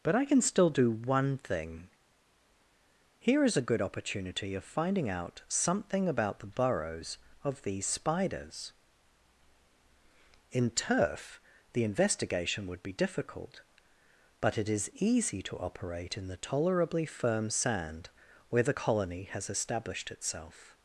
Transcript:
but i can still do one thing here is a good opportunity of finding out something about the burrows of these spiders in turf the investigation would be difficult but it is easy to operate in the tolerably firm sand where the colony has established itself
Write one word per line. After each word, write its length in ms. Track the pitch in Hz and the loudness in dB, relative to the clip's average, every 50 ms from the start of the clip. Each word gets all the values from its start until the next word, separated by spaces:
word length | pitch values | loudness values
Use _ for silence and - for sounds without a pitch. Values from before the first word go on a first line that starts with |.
| _ | _
but 120 | 165 165 | 2 2
i 100 | 170 277 | 2 4
can 160 | - 302 254 | 6 6 6
still 300 | - - - - 180 165 | 6 6 6 6 6 6
do 200 | 147 143 127 117 | 8 6 4 4
one 460 | 113 110 117 127 135 135 135 139 139 | 4 0 0 2 2 4 4 2 0
thing 500 | 131 - - 98 82 78 80 82 82 90 92 _ _ _ _ _ _ _ _ _ _ _ _ _ _ _ _ _ _ _ _ _ _ _ _ _ _ | -2 -2 -2 -2 -2 -2 -6 -10 -12 -14 -18 _ _ _ _ _ _ _ _ _ _ _ _ _ _ _ _ _ _ _ _ _ _ _ _ _ _
here 240 | - 226 262 302 285 | 2 4 4 6 4
is 120 | 247 - | 4 4
a 120 | 151 123 | 2 2
good 160 | - 120 101 101 | 2 2 2 2
opportunity 720 | 92 - 110 - - - 104 92 92 87 - - 98 95 | -2 -2 -6 -6 -6 -6 -4 -6 -4 -6 -6 -4 -4 -4
of 80 | 95 - | -6 -6
finding 440 | - - 151 160 180 202 196 147 104 | -4 -4 -2 0 0 0 0 0 0
out 340 | 92 87 87 - - - - | -2 -2 -4 -6 -10 -16 -10
something 600 | _ - - - 170 180 208 - _ - 190 190 | _ -2 0 2 2 0 0 -2 _ -2 0 0
about 340 | 180 147 120 107 101 - - | 0 2 2 0 0 -2 -6
the 60 | - | -12
burrows 720 | 101 - - 127 131 117 85 78 80 82 82 85 - - - - - - - - | -8 -2 0 2 2 2 0 -2 -4 -6 -8 -10 -12 -12 -14 -16 -20 -20 -6 -6
of 180 | 143 131 - - | -6 -6 -4 -6
these 220 | 104 98 98 95 | -4 -4 -4 -4
spiders 840 | - - - - 156 160 180 196 165 87 71 73 78 - - - - - _ _ _ _ _ _ _ _ _ _ _ _ _ _ _ _ _ _ _ _ _ _ _ _ _ _ - _ _ - _ - - _ _ | -4 -4 -2 -2 -2 0 0 0 -2 -4 -6 -10 -12 -14 -14 -14 -14 -16 _ _ _ _ _ _ _ _ _ _ _ _ _ _ _ _ _ _ _ _ _ _ _ _ _ _ -20 _ _ -20 _ -20 -20 _ _
in 180 | - 127 123 113 | 2 2 2 2
turf 720 | - - - - 240 262 110 76 73 - - - - - _ - - - _ _ | 2 -2 0 2 4 4 4 2 0 -6 -12 -16 -18 -20 _ -20 -20 -20 _ _
the 120 | - 123 117 | 0 0 0
investigation 840 | 107 98 - 190 208 - - - - 101 90 87 - - - 101 | 2 4 2 4 4 4 0 0 -2 0 -2 0 -2 -4 -4 -4
would 160 | 90 90 90 | -8 -8 -8
be 100 | - 98 | -8 -10
difficult 680 | 95 - 185 190 - - - - - 90 90 - - - - _ _ - _ _ _ _ _ _ _ _ _ _ _ _ | -2 -2 -2 -2 -2 -6 -6 -6 -10 -12 -12 -12 -16 -20 -20 _ _ -20 _ _ _ _ _ _ _ _ _ _ _ _
but 180 | - 110 - 117 | 0 2 2 2
it 100 | 101 101 | 0 0
is 220 | 107 104 - - - | 0 0 -2 -6 -4
easy 460 | - 190 220 247 247 208 - - 95 | -2 2 2 4 2 2 0 -4 -6
to 160 | - - - - | -6 -8 -6 -6
operate 600 | 90 90 - - 95 87 85 85 90 90 - 107 | -6 -6 -6 -6 -8 -6 -6 -6 -8 -8 -8 -8
in 80 | 95 | -8
the 120 | 92 92 | -8 -8
tolerably 680 | - - - 135 139 156 180 185 180 170 160 - 165 160 | -10 -6 -2 0 0 2 2 4 2 2 2 0 -2 -2
firm 460 | 147 - - - 120 113 110 110 107 | -4 -4 -2 0 2 2 2 0 0
sand 580 | - - - 131 110 92 82 78 80 82 90 - _ - - - - - _ _ | -2 0 0 0 0 0 -2 -6 -8 -12 -14 -16 _ -20 -20 -20 -20 -20 _ _
where 140 | - 120 | 2 2
the 100 | 120 147 | 4 2
colony 540 | 135 - - - 117 107 98 87 85 87 101 | 0 0 2 2 2 2 2 -2 -4 -8 -8
has 260 | - - 104 - - | -8 -8 -8 -6 -4
established 640 | 101 - - - 120 113 110 - - - - - | -4 -6 -2 -2 -2 -4 -2 -4 -8 -8 -8 -10
itself 640 | 92 _ - - - 87 80 80 - - - - - _ | -12 _ -6 -6 -6 -6 -12 -14 -18 -20 -20 -20 -20 _